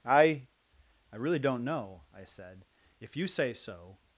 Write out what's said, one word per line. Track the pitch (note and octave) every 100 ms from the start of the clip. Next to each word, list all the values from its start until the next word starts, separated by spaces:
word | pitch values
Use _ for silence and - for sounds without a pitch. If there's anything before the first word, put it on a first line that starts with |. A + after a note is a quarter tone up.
"I... | A#2+ C#3+ D#3+ D3 B2+ _ _ _ _ _ _
I |
really | G#2+ C#3 E3+
don't | C#3 B2
know," | B2 D#3+ G2+ F#2 -
I | F#2+
said; | F#2 - F#2 F#2 F2+ _ _ _
"if | A#2+
you | D3 F#3
say | - C3
so...." | A2+ - F2 F2+ F#2+ _